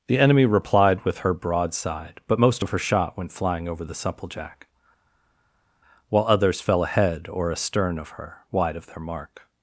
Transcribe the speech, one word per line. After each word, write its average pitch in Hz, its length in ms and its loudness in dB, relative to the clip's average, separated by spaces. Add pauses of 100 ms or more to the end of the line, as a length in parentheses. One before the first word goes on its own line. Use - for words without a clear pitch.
The 131 120 0
enemy 139 260 6
replied 98 600 4
with 90 140 -2
her 95 140 0
broadside, 85 920 -6
but 110 140 2
most 120 260 2
of 98 80 -4
her 98 80 -4
shot 90 400 -2
went 90 140 -8
flying 87 360 -4
over 85 160 -8
the 80 100 -10
Supplejack, - 760 -10 (1400)
while 107 180 2
others 98 340 4
fell 90 220 0
ahead 87 440 0
or 85 240 -4
astern 90 460 -2
of 76 120 -12
her, - 420 -18
wide 85 240 -2
of 82 120 -12
their - 120 -18
mark. 80 440 -12 (180)